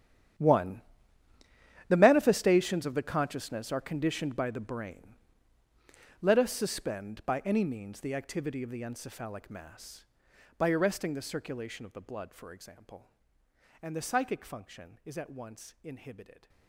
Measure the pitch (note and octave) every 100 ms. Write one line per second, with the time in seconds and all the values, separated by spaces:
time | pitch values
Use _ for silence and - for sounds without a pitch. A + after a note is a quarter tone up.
0 | _ _ _ _ D3+ B2 F2+ G2 - -
1 | _ _ _ - - _ - - - F3+
2 | G#3+ D4 C4 G3+ G3 F3+ F#3 F3 C#3+ C3
3 | C#3 D#3+ C#3+ C3+ - A2+ A2+ C3+ - D3+
4 | D#3+ - D3 A#2+ B2 A#2 G#2+ A#2+ G#2 -
5 | - - _ _ _ _ _ _ - -
6 | - - F3+ A3 B3 - G#3 - - G2+
7 | G2+ G#2+ - C3+ G3 G#3+ F3+ A2+ G2+ G2+
8 | C#3+ C3+ C3+ E3+ D3 C3+ B2 B2 A#2+ A#2
9 | B2+ - A2+ G2+ - G2 D#2+ - - -
10 | _ _ _ _ - _ E3+ D#3+ F#3+ -
11 | F3 C#3 - D3+ - B2+ A2+ - G#2+ -
12 | F#2+ A#2 G2 - F#2 F#2 - F#2+ G#2 G2
13 | _ _ _ _ _ _ _ _ E3 D#3+
14 | - B3 C4 F#3+ - B2 G2 - E2+ A2
15 | - D3+ D3 C3 A2 A2 - _ E3 C3
16 | C#3 G#2+ - - _ _